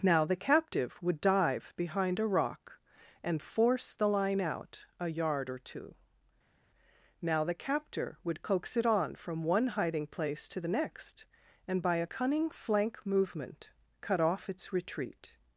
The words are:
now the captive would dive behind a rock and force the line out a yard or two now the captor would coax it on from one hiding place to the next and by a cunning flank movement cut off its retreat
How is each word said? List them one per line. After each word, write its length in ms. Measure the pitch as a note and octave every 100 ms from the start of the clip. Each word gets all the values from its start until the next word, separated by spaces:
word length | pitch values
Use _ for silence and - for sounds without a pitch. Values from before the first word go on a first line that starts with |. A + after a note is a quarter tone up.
now 220 | F#3+ E3
the 100 | D#3
captive 600 | F#3 - D#4 D#4 D#3 B2 -
would 200 | F3 D#3
dive 520 | G3 G3 D#3+ A#2+ -
behind 440 | - E3+ F3 F#3 F#3
a 60 |
rock 540 | G#3+ F#3 B2 - - - _ - - -
and 180 | F3 D#3+
force 520 | - - A#3 B3+ -
the 160 | - G#3+
line 320 | G3+ G3 G3
out 440 | F3 - - - - _
a 100 | F3
yard 380 | D#3+ D#3+ C#3+ C3
or 120 | B2+
two 340 | - - - - _ _ _ _ _ _ _ _ _ _ _ _
now 240 | E3+ D#3+
the 100 | D#3
captor 640 | F3 - D4 - - B2 -
would 220 | E3+ D#3+
coax 320 | - F#3 - A#3
it 100 | A#3
on 300 | G#3+ C#3+ -
from 260 | - E3
one 280 | D#3+ F#3+ B3+
hiding 360 | G#3 E3+ D#3+ D3+
place 420 | - D3+ D3+ -
to 100 | F#3+
the 80 | E3
next 580 | A3 D#4 - - - - _ _ _ -
and 160 | F#3
by 140 | F3 E3+
a 100 |
cunning 460 | E3+ - B3+ D4+ D#4+
flank 560 | - - G#3 A3 - G3+
movement 640 | G3 F#3+ D#3+ B2 - - _ _ _
cut 180 | - F3+
off 300 | D#3+ F#3+ -
its 240 | F#3 -
retreat 640 | F#3 - - B2+ - - _ _